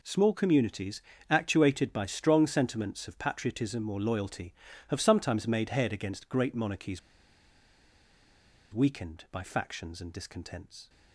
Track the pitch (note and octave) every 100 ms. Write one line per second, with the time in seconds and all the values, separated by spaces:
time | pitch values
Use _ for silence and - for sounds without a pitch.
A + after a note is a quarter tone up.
0 | - - G#3 - G3 D3 A2 - F#2+ -
1 | - - - D#3 E3 D#3+ D3 C3+ C3 A2+
2 | G2 - D#3+ D#3 D#3 - B2 A2 G2+ -
3 | - - C#3+ - B2 - G#2+ A#2 G#2+ G2+
4 | G#2+ A2 G2 - F2 _ - - - C3+
5 | - A3 - G#2+ A2+ A2+ A2 B2+ A#2 G#2
6 | G2+ F#2+ - B2+ B2+ A#2 G#2+ G2 - F#2
7 | _ _ _ _ _ _ _ _ _ _
8 | _ _ _ _ _ _ _ G#2 C#3 C#3
9 | F2 D#2+ - F#2 F#2 B2 - - E2+ F2
10 | F2 F#2 - F#2+ E2+ F2 - - - _
11 | _